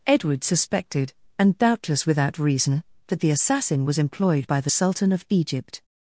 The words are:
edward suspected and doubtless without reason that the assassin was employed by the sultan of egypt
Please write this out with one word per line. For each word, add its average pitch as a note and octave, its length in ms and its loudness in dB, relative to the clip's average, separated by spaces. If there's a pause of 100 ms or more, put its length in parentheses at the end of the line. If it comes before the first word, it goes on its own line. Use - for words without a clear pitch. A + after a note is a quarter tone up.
edward D3+ 360 2
suspected E3 680 -2 (240)
and G3 200 4
doubtless A#3 480 0
without D3 340 0
reason C#3+ 440 0 (240)
that F#3 120 -4
the D#3 120 2
assassin D3 540 -2
was C#3+ 140 0
employed D3+ 500 0
by C#3 140 0
the C#3 100 -4
sultan F#3+ 440 0
of F3+ 180 -2
egypt D#3 520 -2 (220)